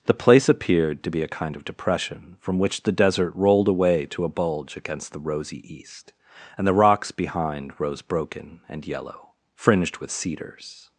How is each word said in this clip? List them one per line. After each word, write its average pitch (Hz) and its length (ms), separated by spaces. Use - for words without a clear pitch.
The - 80
place 127 340
appeared 82 540
to - 80
be 82 120
a 76 60
kind 76 300
of 71 80
depression - 720
from 92 180
which 98 260
the 104 80
desert 92 440
rolled 101 320
away 87 440
to 90 120
a 80 60
bulge 76 480
against 76 340
the 76 80
rosy 76 420
east, - 420
and 95 100
the 95 80
rocks 104 380
behind 78 680
rose 71 220
broken 80 640
and 73 220
yellow, - 440
fringed 95 420
with 71 120
cedars. - 760